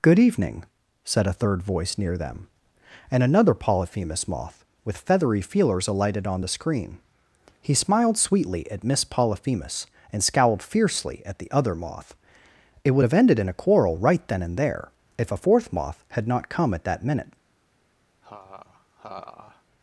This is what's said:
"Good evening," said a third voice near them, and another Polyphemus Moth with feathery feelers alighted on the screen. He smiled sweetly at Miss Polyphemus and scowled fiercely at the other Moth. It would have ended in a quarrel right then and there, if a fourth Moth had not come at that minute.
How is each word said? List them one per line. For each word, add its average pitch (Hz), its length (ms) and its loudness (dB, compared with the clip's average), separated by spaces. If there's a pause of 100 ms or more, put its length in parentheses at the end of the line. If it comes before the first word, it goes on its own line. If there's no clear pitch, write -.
"Good 170 140 8
evening," 101 460 2 (420)
said 101 220 0
a 95 60 -2
third 98 280 0
voice 90 340 -4
near 90 220 -2
them, 76 300 -10 (640)
and 127 100 2
another 156 320 4
Polyphemus 92 720 -2
Moth - 380 -10 (180)
with - 220 -8
feathery 139 360 2
feelers 110 460 0
alighted 101 380 -2
on 95 160 -2
the 95 80 -4
screen. - 520 -6 (640)
He 147 120 -2
smiled 220 440 2
sweetly 92 540 -2
at 101 140 -8
Miss 135 180 0
Polyphemus 110 840 -4 (260)
and 104 100 -2
scowled 120 400 2
fiercely - 600 -2
at 98 140 -12
the 92 120 -12
other 123 240 0
Moth. - 400 -12 (720)
It 139 60 4
would 135 120 4
have 123 140 2
ended 196 240 6
in 95 100 0
a 90 60 -6
quarrel 120 420 2
right 127 320 2
then 92 160 -2
and 85 140 -6
there, 131 340 -4 (260)
if 117 140 -4
a 104 60 -4
fourth 220 340 2
Moth 76 380 -6
had 110 180 -4
not 120 220 -4
come 139 240 0
at 82 100 -6
that 90 220 -6
minute. 131 260 -4 (2500)